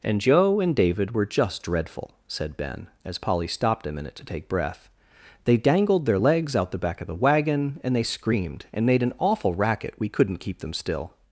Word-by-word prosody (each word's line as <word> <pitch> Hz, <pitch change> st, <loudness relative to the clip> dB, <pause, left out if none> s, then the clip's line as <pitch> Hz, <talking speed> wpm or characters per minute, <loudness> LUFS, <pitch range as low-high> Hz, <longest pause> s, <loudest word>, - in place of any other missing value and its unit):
"And 105 Hz, -1 st, 0 dB
Joe 180 Hz, -, +5 dB
and 175 Hz, -5 st, +1 dB
David 95 Hz, +1 st, +1 dB
were 105 Hz, -2 st, +1 dB
just 105 Hz, -, -1 dB
dreadful," 85 Hz, -1 st, -5 dB
said 75 Hz, -1 st, -6 dB
Ben, -, -, -8 dB, 0.2 s
as -, -, -6 dB
Polly 85 Hz, -1 st, -2 dB
stopped 110 Hz, +2 st, -1 dB
a 75 Hz, -, -5 dB
minute 75 Hz, -2 st, -10 dB
to -, -, -15 dB
take -, -, -9 dB
breath; -, -, -4 dB, 0.5 s
"they 120 Hz, -1 st, +5 dB
dangled 190 Hz, -, +3 dB
their 95 Hz, -, +3 dB
legs 145 Hz, +5 st, +2 dB
out 90 Hz, -3 st, 0 dB
the 95 Hz, -, -4 dB
back 85 Hz, +1 st, -4 dB
of -, -, -9 dB
the 80 Hz, -, -7 dB
wagon, 145 Hz, -, +2 dB
and 125 Hz, -1 st, 0 dB
they 115 Hz, -, +1 dB
screamed 110 Hz, -8 st, -2 dB
and 110 Hz, +3 st, -1 dB
made 125 Hz, 0 st, +4 dB
an 125 Hz, 0 st, 0 dB
awful 200 Hz, -, +1 dB
racket 105 Hz, +4 st, -1 dB
we 105 Hz, -1 st, -3 dB
couldn't 95 Hz, -3 st, +1 dB
keep 90 Hz, 0 st, -9 dB
them 80 Hz, -, -9 dB
still. -, -, -5 dB
110 Hz, 210 wpm, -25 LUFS, 90-140 Hz, 0.5 s, Joe